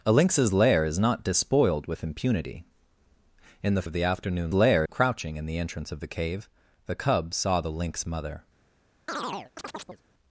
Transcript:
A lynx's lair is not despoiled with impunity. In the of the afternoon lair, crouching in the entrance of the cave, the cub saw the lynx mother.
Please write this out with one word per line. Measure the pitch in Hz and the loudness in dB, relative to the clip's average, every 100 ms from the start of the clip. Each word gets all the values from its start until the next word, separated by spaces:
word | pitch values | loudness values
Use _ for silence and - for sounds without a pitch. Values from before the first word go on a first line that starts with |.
A | 110 | 6
lynx's | 117 180 - 120 | 6 6 4 4
lair | 95 123 87 | 6 6 6
is | 78 82 | 2 2
not | 113 117 | 0 0
despoiled | - 90 - 139 113 76 | -2 -2 2 2 4 2
with | 76 82 | -4 -6
impunity. | 85 76 127 98 71 - - _ _ _ _ _ _ _ - _ | -6 -4 -2 -2 -2 -12 -18 _ _ _ _ _ _ _ -20 _
In | 101 | 0
the | 98 | 0
of | 87 | 0
the | 82 | 0
afternoon | 87 92 101 90 82 | 0 0 -2 -2 0
lair, | 95 117 90 78 | 4 6 4 2
crouching | - 127 - 80 78 | 0 0 0 -6 -6
in | 78 | -4
the | 85 | -4
entrance | 85 - 76 | -4 -6 -8
of | 76 | -8
the | 76 | -8
cave, | - 82 95 - _ _ _ | -4 -4 -4 -10 _ _ _
the | - | -8
cub | 90 139 104 82 | -4 0 0 -2
saw | - 98 90 | -4 0 0
the | 80 | 0
lynx | 78 87 - | -4 -4 -4
mother. | - 80 73 73 _ _ _ _ _ _ - 311 - 196 - - - 214 - 120 _ _ _ | -6 -6 -6 -10 _ _ _ _ _ _ -10 -8 -6 -8 -12 -16 -14 -14 -14 -18 _ _ _